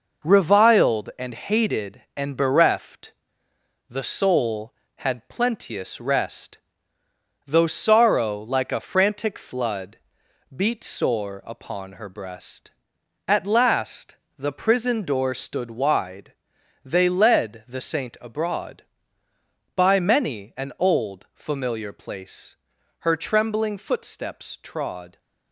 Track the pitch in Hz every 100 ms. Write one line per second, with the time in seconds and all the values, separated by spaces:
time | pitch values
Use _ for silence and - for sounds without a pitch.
0 | _ _ 151 196 160 202 226 220 139 110
1 | 98 - 127 120 - 220 214 120 101 -
2 | _ - 143 131 135 143 160 101 - -
3 | - _ _ _ _ _ _ _ _ 123
4 | 131 - 196 170 117 107 110 _ _ _
5 | 139 123 _ - 247 233 - 104 95 -
6 | 120 135 95 - - - _ _ _ _
7 | _ _ _ _ - 156 165 - - 214
8 | 233 143 110 104 110 131 131 120 - 185
9 | 196 208 220 - - 127 117 101 95 -
10 | _ _ _ _ _ 131 208 226 - -
11 | 147 113 101 98 - 117 - 104 95 95
12 | 104 95 95 90 - - - _ _ _
13 | _ _ - 202 190 220 247 139 110 -
14 | - - _ _ 139 - - 240 247 226
15 | 156 131 131 127 - 139 120 117 143 139
16 | 92 95 - _ _ _ _ _ 135 165
17 | 180 180 220 208 110 110 - 127 - 151
18 | 127 - 123 127 170 143 92 92 _ _
19 | _ _ _ _ _ _ _ - 185 196
20 | 180 269 196 110 101 - 139 - 185 156
21 | 107 95 _ _ - 139 127 113 104 -
22 | - 101 92 - - - _ _ _ _
23 | 165 160 - 214 220 214 220 208 - 247
24 | - - - - - - - 160 135 90
25 | 90 _ _ _ _